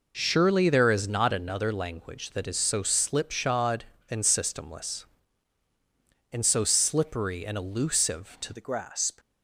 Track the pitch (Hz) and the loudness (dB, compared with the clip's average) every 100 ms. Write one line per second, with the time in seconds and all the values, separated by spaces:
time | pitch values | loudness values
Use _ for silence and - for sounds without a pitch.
0 | _ - - 160 185 190 180 135 120 104 | _ -6 0 4 6 6 6 6 6 4
1 | 101 104 120 95 90 98 107 101 87 82 | 0 2 2 0 -4 -2 -2 -2 -6 -8
2 | - - - 101 92 87 - 107 95 - | -14 -14 -8 -6 -4 -2 0 0 0 0
3 | - 143 - - 139 123 120 113 - _ | 0 -2 -2 -4 0 2 0 -2 -6 _
4 | _ 110 107 - - - 78 78 - - | _ -2 2 2 -2 -8 -12 -12 -10 -10
5 | - _ _ _ _ _ _ _ _ _ | -14 _ _ _ _ _ _ _ _ _
6 | _ _ _ 120 110 117 107 - - 151 | _ _ _ -2 2 2 2 2 2 0
7 | 151 123 98 90 104 104 92 107 147 - | -2 -2 -4 -4 -6 -6 -4 -2 0 0
8 | - 80 104 - - - - 123 92 - | 0 -4 -12 -14 -12 -12 -8 -8 -6 -6
9 | - _ _ _ | -6 _ _ _